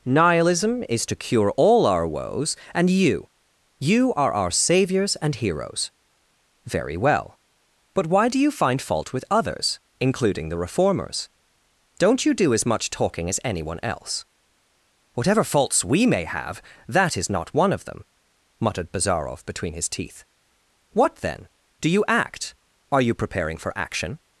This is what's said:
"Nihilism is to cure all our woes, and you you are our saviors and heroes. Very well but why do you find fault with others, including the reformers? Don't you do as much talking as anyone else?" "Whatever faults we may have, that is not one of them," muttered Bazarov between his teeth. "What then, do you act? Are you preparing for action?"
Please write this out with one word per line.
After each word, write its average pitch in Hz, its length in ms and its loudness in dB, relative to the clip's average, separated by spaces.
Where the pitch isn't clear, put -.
"Nihilism 170 840 4
is 117 160 0
to 104 100 -4
cure 104 360 2
all 196 340 6
our 87 220 2
woes, 71 480 -4
and 175 160 2
you 180 380 2
you 233 340 2
are 135 180 2
our 92 200 0
saviors 190 680 2
and 151 180 -2
heroes. 80 560 -6
Very 71 320 -4
well 101 400 0
but 180 140 -2
why 196 220 2
do 262 100 0
you 285 100 4
find 139 320 0
fault - 300 -4
with 127 180 -6
others, - 480 -2
including 113 480 0
the 85 100 -6
reformers? 139 680 -2
Don't 220 260 4
you 302 80 4
do 170 200 4
as 107 120 0
much 117 240 -2
talking 90 400 -2
as 98 140 -2
anyone 82 400 -6
else?" - 420 -8
"Whatever 185 300 2
faults - 400 2
we 165 240 2
may 107 160 2
have, 76 380 -8
that 165 300 0
is 92 120 -4
not 85 240 -4
one 175 200 2
of 95 100 -6
them," - 220 -14
muttered 95 320 -2
Bazarov 82 520 -2
between 90 280 -8
his 82 160 -6
teeth. - 340 -8
"What 294 240 2
then, - 320 -6
do 156 80 0
you 196 180 2
act? - 480 -4
Are 139 100 4
you 117 120 2
preparing 80 440 -4
for - 200 -8
action?" 90 420 -8